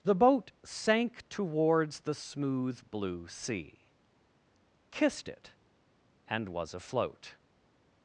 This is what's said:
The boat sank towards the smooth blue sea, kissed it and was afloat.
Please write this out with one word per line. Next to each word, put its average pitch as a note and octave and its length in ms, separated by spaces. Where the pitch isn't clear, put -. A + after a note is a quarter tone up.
The G3 120
boat B3 360
sank - 640
towards D#3+ 720
the D3+ 140
smooth C3 760
blue F#2 380
sea, - 680
kissed - 360
it - 300
and A2 220
was E2+ 260
afloat. - 640